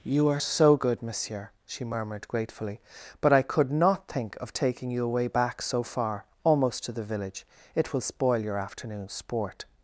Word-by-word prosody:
"You 150 +2 +3
are 145 0 +1
so 150 0 +6
good, 125 -3 0
Monsieur," 105 -2 -5 0.2
she 125 - -7
murmured 110 -3 -5
gratefully. 110 -2 -5 0.4
"But 150 -1 +6
I 135 - +9
could 140 0 +1
not 185 +6 +3
think 120 - -5
of - - -10
taking 125 -2 -1
you 120 0 -1
away 120 +1 0
back 120 0 0
so 120 -1 -1
far, 110 -4 -3 0.2
almost 140 -7 +3
to 120 - -4
the 115 -1 -5
village. 100 -3 -6 0.3
It - - +1
will - - 0
spoil 125 -3 +1
your 105 -2 -3
afternoon's 100 0 -8
sport." - - -5
120 Hz, 185 wpm, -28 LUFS, 110-135 Hz, 0.4 s, I